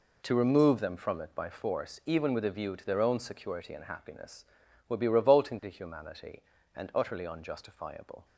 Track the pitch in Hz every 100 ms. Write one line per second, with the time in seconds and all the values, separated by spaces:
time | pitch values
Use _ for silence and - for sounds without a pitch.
0 | _ _ - 120 123 143 151 113 98 87
1 | - 85 78 - 85 - 113 80 - -
2 | - 160 147 120 104 95 101 92 - 98
3 | 117 123 - 101 104 87 - 76 82 82
4 | - 76 - - _ _ _ _ _ 113
5 | 117 113 113 143 139 110 101 - 87 80
6 | 80 80 - - _ _ _ - 95 -
7 | 127 90 87 82 80 80 - - 78 78
8 | - - _